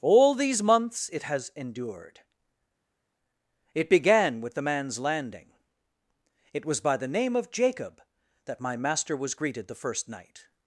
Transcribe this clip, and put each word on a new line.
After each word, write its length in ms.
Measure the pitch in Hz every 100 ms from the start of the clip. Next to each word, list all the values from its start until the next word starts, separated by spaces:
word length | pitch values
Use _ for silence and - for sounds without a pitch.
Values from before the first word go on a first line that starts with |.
All 320 | 143 220 277
these 300 | 262 277 233
months 480 | 208 226 233 - -
it 120 | 160
has 280 | - 143 120 -
endured; 640 | 127 117 120 90 80 - _ _ _ _ _ _ _ _ _ _ _ _ _ _ _
it 160 | 156 165
began 520 | 185 151 220 175 113
with 120 | 120
the 80 | -
man's 380 | 143 143 139 113
landing; 540 | 139 156 127 95 - _ _ _ _ _ _ _ _ _ _
it 140 | 147 143
was 140 | 147
by 160 | 147 135
the 100 | 131
name 280 | 175 254
of 140 | 240 214
Jacob 540 | - 254 254 98 _ _ _ _ _
that 160 | - 123
my 160 | 127 120
master 400 | 135 156 - 143
was 160 | 135
greeted 380 | - 151 120 104
the 120 | 120
first 280 | 135 104 -
night." 400 | 104 87 - - _